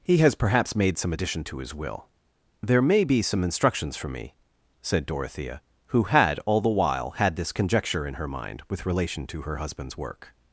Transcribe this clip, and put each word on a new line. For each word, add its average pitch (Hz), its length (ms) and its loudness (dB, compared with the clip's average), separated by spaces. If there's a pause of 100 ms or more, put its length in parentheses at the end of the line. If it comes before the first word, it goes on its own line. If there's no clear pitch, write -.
He 180 140 4
has 156 160 6
perhaps 113 420 2
made 95 220 4
some 87 160 -2
addition 82 340 -4
to - 140 -8
his 65 160 -10
will, 73 320 -8 (540)
there 123 200 4
may 185 240 4
be 127 180 4
some 92 220 0
instructions 85 520 0
for - 120 -8
me," 62 260 -10 (460)
said 80 260 -2
Dorothea, 67 540 -6 (260)
who 117 180 2
had 95 400 4
all 107 140 2
the 104 100 2
while 80 420 0
had 92 260 0
this 82 160 -4
conjecture 92 520 0
in 67 100 -8
her 78 120 -6
mind 58 420 -10
with - 160 -8
relation 87 420 -2
to 76 160 -10
her 78 140 -6
husband's 69 400 -10
work. - 360 -12 (200)